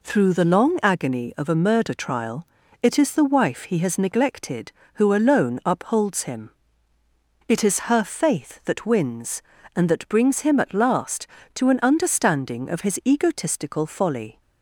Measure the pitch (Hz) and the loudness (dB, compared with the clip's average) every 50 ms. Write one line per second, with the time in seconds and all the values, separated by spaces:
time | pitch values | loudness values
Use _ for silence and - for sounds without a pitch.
0 | _ - - 214 196 185 175 180 175 170 175 196 240 302 359 330 - 202 185 170 | _ -2 0 2 2 4 4 2 4 4 4 4 4 4 2 2 2 0 0 0
1 | - 131 127 123 120 120 - - 147 175 165 160 170 208 226 226 220 - 127 - | -2 -4 -2 -4 -6 -8 -6 -6 -4 0 0 2 2 4 2 2 0 -2 -6 -8
2 | - - 139 120 113 113 117 135 - _ _ _ _ _ _ _ - 240 - - | -6 -6 -4 -4 -4 -6 -8 -10 -12 _ _ _ _ _ _ _ 0 2 2 2
3 | 285 - - 311 302 269 277 277 226 147 120 - - - 190 165 170 190 - - | 0 2 2 0 2 2 2 2 2 0 -2 -6 -6 -4 -2 -2 -2 -2 -2 -2
4 | 190 185 - 226 277 262 - - - - 135 113 - - _ _ _ _ _ - | -2 -2 0 0 -2 -2 -2 -8 -12 -10 -10 -10 -10 -14 _ _ _ _ _ 0
5 | 214 202 202 208 220 262 294 254 147 120 120 131 _ 180 180 _ - - 233 220 | 2 2 4 4 4 4 4 4 2 0 -2 -4 _ -2 -2 _ -4 -2 -2 0
6 | 208 202 - - - - 127 110 107 107 _ _ _ _ _ _ _ _ _ _ | 0 -2 -4 -8 -8 -8 -10 -12 -12 -16 _ _ _ _ _ _ _ _ _ _
7 | _ _ _ _ _ _ _ _ _ - 233 - - 202 196 - - - 240 226 | _ _ _ _ _ _ _ _ _ -2 0 2 2 0 0 0 -2 0 0 0
8 | 202 - - - 330 311 247 151 - - - - _ - 160 - - 208 240 208 | 0 -4 -4 0 0 2 0 0 -4 -12 -20 -12 _ -6 -6 -6 -2 0 0 0
9 | 151 123 117 117 117 - - - _ _ _ _ - - _ 180 175 165 165 - | 0 -2 -4 -8 -10 -10 -10 -12 _ _ _ _ -20 -8 _ 0 2 2 2 -2
10 | - _ - 220 240 269 269 - - 302 294 247 - _ - 196 226 254 214 135 | -2 _ 2 4 4 4 2 2 0 2 2 2 0 _ 0 0 2 2 0 -2
11 | - - - - - _ - - - _ _ - 262 254 262 254 - 254 294 330 | -2 -6 -10 -12 -12 _ -20 -20 -20 _ _ 0 2 2 2 2 4 2 2 2
12 | 370 - - - - 208 160 139 131 - 120 117 131 - 175 160 - 208 - - | 2 -2 -2 0 2 2 0 0 -4 -6 -6 -8 -6 -6 -6 -4 -4 -4 -4 -2
13 | _ 247 277 294 - 339 - - - 156 - - - 143 - 156 156 156 - - | _ 0 2 2 2 -2 -2 -2 -6 -6 -6 -6 -8 -6 -4 -4 -4 -4 -2 -2
14 | 202 175 139 120 110 107 - _ _ _ _ _ | -2 -2 0 -4 -8 -12 -16 _ _ _ _ _